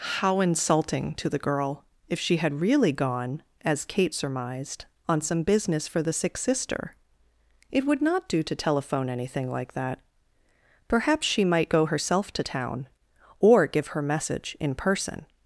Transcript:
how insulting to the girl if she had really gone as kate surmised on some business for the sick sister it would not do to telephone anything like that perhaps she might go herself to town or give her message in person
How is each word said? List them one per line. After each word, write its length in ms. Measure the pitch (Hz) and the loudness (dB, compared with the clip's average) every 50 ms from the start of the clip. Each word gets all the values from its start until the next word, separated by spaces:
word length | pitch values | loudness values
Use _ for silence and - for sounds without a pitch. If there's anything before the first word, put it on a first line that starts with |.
| - | -6
how 380 | - - - - 190 190 190 | -6 -4 0 0 2 2 4
insulting 720 | 190 175 170 - - - 165 156 156 - - 131 139 147 156 | 4 2 2 2 2 4 2 2 2 0 -4 -4 -4 -4 -6
to 140 | - - 151 | -4 -4 -2
the 80 | 147 | -2
girl 460 | 143 - 143 143 139 139 139 147 - _ _ _ _ _ - | -2 -2 -2 -2 -2 -2 -4 -6 -8 _ _ _ _ _ -8
if 100 | 175 - | -6 -6
she 180 | - - 175 | 0 0 0
had 220 | 160 175 156 143 147 | 2 2 -2 0 0
really 320 | 170 208 277 302 247 165 | 0 2 4 4 4 2
gone 520 | 139 - 139 131 123 123 123 123 135 156 _ _ _ _ - | 2 0 -2 -2 -2 -4 -4 -6 -6 -8 _ _ _ _ -2
as 220 | 160 151 147 - | -2 -2 -2 -4
kate 300 | - - - 190 160 - | -4 0 0 0 0 -2
surmised 720 | - - 139 131 127 123 123 127 131 139 - - - - _ _ _ _ - | -6 -6 -4 -4 -6 -6 -6 -8 -8 -8 -10 -12 -14 -16 _ _ _ _ 0
on 120 | 165 151 | 0 0
some 220 | - - 175 165 160 | 0 0 -2 0 2
business 440 | 190 202 214 - - 160 151 - | 2 2 2 2 0 -2 -2 -2
for 140 | - - 170 | -2 -4 -2
the 120 | 151 165 160 | -2 0 -2
sick 240 | - - 175 _ | -2 -2 -4 _
sister 580 | - - 254 262 254 - - - - - - - _ _ _ _ _ _ _ _ _ _ _ _ _ _ _ | -2 0 0 0 0 -2 -4 -6 -6 -6 -10 -16 _ _ _ _ _ _ _ _ _ _ _ _ _ _ _
it 140 | - 269 269 | -2 0 2
would 160 | 285 294 277 | 2 2 2
not 280 | 294 311 349 370 370 - | 2 2 2 0 -2 0
do 120 | - 160 156 | -2 -2 0
to 120 | - 151 | -2 -6
telephone 540 | - - 160 147 143 135 - - 135 131 127 | -2 0 0 0 0 0 -2 -2 -2 -2 -2
anything 420 | 123 123 123 127 - 143 131 127 | -4 -6 -6 -6 -4 -4 -4 -4
like 220 | 127 127 127 - - | -4 -6 -6 -6 -6
that 260 | 135 131 131 131 - _ _ _ _ _ _ _ _ _ _ _ _ _ _ _ _ _ | -6 -6 -6 -6 -8 _ _ _ _ _ _ _ _ _ _ _ _ _ _ _ _ _
perhaps 400 | _ 226 233 - 302 311 302 - | _ 0 2 2 2 0 0 0
she 180 | - - - 196 | -2 2 2 4
might 240 | 180 175 165 160 - | 4 4 2 2 4
go 160 | - 160 156 | 4 2 4
herself 460 | 151 156 147 - - 175 185 202 - _ | 2 0 -2 0 0 0 0 0 -2 _
to 100 | - | -6
town 480 | 151 - - 139 123 123 - 123 135 - _ _ _ _ _ _ _ - - _ | -6 -4 -4 -6 -6 -6 -6 -8 -10 -12 _ _ _ _ _ _ _ -20 -2 _
or 260 | - 208 247 214 156 | 8 8 8 8 6
give 220 | - - 147 143 - | 4 0 -2 -2 -2
her 140 | - 156 | -6 -4
message 540 | 143 143 147 160 - - - - - - - - | -2 0 -2 -2 -2 -4 -6 -6 -6 -10 -8 -4
in 140 | - 143 131 | -4 -4 -4
person 520 | - - 190 196 190 - - - - - _ _ _ _ | 0 0 0 0 0 -2 -8 -8 -10 -14 _ _ _ _